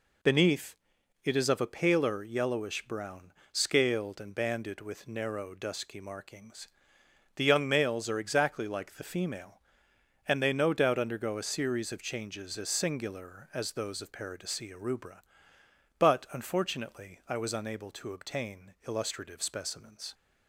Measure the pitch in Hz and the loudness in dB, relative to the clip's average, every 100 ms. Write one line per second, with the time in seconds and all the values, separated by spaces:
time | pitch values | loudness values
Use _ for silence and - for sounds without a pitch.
0 | _ _ 139 139 175 143 - - _ _ | _ _ 4 6 6 4 -2 -18 _ _
1 | _ _ - 135 127 131 120 - 170 170 | _ _ 0 2 4 2 0 2 4 4
2 | 131 104 107 117 123 120 104 - - 110 | 4 0 -4 -2 0 0 -2 -6 -6 -8
3 | 101 92 90 _ _ - - 143 127 113 | -6 -12 -18 _ _ -4 4 4 6 2
4 | 101 98 104 101 117 117 107 98 104 101 | -2 -8 -8 -2 -2 -2 -4 -8 -8 -10
5 | - 113 110 107 95 92 104 95 - 101 | -8 -6 -4 -4 -8 -6 -6 -6 -10 -12
6 | 98 98 - 101 107 - - _ _ _ | -10 -10 -12 -20 -18 -18 -18 _ _ _
7 | _ _ _ - 135 143 139 143 139 117 | _ _ _ 2 6 6 6 4 4 2
8 | 113 107 110 143 147 - 107 101 95 - | 0 -2 2 4 4 0 -4 -4 -6 -12
9 | - 175 180 98 92 - _ _ _ _ | -6 -2 -2 -4 -12 -20 _ _ _ _
10 | _ _ - 139 135 135 156 151 131 123 | _ _ -2 2 2 4 2 6 6 6
11 | 113 113 113 107 - - 135 120 110 113 | 0 0 -2 -2 -4 -2 0 0 -2 -6
12 | - 120 104 98 95 92 95 - 175 143 | -6 -6 -6 -10 -8 -6 -2 0 0 0
13 | 113 95 90 95 120 131 110 - 104 95 | -4 -6 -12 -16 -8 -6 -4 -4 -6 -6
14 | 101 - 98 90 - - 110 92 110 123 | -10 -10 -10 -8 -8 -8 -8 -6 -4 -4
15 | 90 92 _ _ _ _ _ _ _ _ | -6 -16 _ _ _ _ _ _ _ _
16 | 170 127 - 135 - 180 185 131 110 - | 6 6 -2 -10 0 0 0 -2 -6 -10
17 | 98 92 - 120 113 110 107 110 101 - | -16 -18 -4 -2 -2 -2 -4 -6 -10 -10
18 | 110 95 - 143 113 95 95 - - 110 | -10 -8 -6 -6 -6 -10 -18 -14 -4 -2
19 | 110 - 90 85 - 104 95 - 110 107 | -2 -6 -10 -6 -6 -4 -6 -8 -16 -14
20 | - - _ _ | -14 -14 _ _